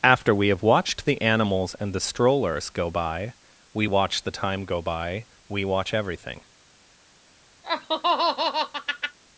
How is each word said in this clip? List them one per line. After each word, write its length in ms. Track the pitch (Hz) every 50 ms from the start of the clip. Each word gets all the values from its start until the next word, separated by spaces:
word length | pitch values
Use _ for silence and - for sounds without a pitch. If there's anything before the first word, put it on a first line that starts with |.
| -
After 300 | 127 127 - - 117 107
we 140 | 101 101
have 160 | 101 98 90 -
watched 420 | 107 123 165 185 - - - -
the 160 | 151 139 -
animals 540 | - 113 110 110 110 101 98 95 92 - - -
and 140 | 104 101 92
the 60 | 92
strollers 720 | - - - - 123 127 139 143 113 87 80 73 - -
go 180 | - - 87 85
by, 440 | 85 87 85 82 80 85 101 117 - _ _ - - _ _ _
we 140 | - 110 107
watch 400 | 104 98 98 95 92 - - -
the 80 | 95
time 320 | - - - 98 95 95 98
go 180 | 90 92 87
by, 440 | 82 85 85 82 85 87 90 - 113 _ - _ _ -
we 160 | 104 101 98
watch 280 | 98 95 95 95 - -
everything. 500 | 107 104 95 82 - - 65 64 - - _ _ _ _ _ _ _ _ _ _ _ _ _ _ _ _ _ _ _ _ _ _ _ - - 330 - - - 320 302 - 349 330 - 330 330 277 - 320 311 262 311 285 - - 285 - - 277 - - 285 - _ _ _ _